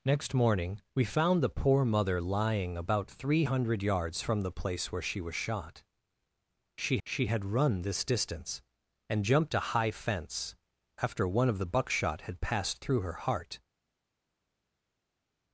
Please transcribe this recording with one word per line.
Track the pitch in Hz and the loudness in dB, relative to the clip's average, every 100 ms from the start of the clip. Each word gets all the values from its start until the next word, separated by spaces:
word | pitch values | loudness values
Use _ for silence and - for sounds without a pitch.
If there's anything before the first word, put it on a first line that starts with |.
Next | 131 143 - | 2 0 2
morning | 127 117 101 87 101 _ | 4 4 4 0 -6 _
we | - | -2
found | 117 156 165 180 | 0 2 4 4
the | 131 - | 2 2
poor | 139 135 | 4 4
mother | 127 107 95 90 | 4 4 2 0
lying | 87 98 110 107 90 | 0 0 0 0 -2
about | 85 85 107 - | -4 0 -2 -2
three | - 135 156 | -8 0 2
hundred | 139 131 120 110 | 2 0 0 0
yards | 101 95 85 - | 2 2 0 -4
from | - 107 | 0 0
the | 92 | 0
place | - 101 90 - | -2 -4 -4 -4
where | 90 | -4
she | - 104 | -4 -4
was | 82 | -4
shot. | - - 107 82 - _ _ _ _ _ _ _ _ _ - | -4 -4 -4 -6 -16 _ _ _ _ _ _ _ _ _ -10
She | - 120 - | -2 -2 -2
she | - 110 | -4 0
had | 113 98 | 0 0
run | 113 147 95 | 2 2 2
this | 98 98 | -2 -4
distance | - 120 - 82 - - _ _ _ _ _ | -2 -2 -2 -6 -8 -12 _ _ _ _ _
and | 107 | -2
jumped | 101 143 156 | 4 2 4
a | 110 - | -2 0
high | 117 113 | 0 0
fence | - - 95 76 - - - _ _ _ - | -2 -4 -4 -4 -10 -10 -14 _ _ _ -6
after | 123 - 92 | -6 0 0
one | 101 127 | 2 2
of | 95 | 0
the | 90 | 0
buckshot | 127 - - 85 78 | -2 -2 -2 -2 -4
had | - 95 | -10 -6
passed | - 110 - - | -2 -2 -2 -6
through | - 127 | -2 0
her | 92 | -2
heart. | - - 113 - - _ _ _ _ _ _ _ _ _ _ _ _ _ _ _ _ _ _ _ | -4 -2 -2 -4 -18 _ _ _ _ _ _ _ _ _ _ _ _ _ _ _ _ _ _ _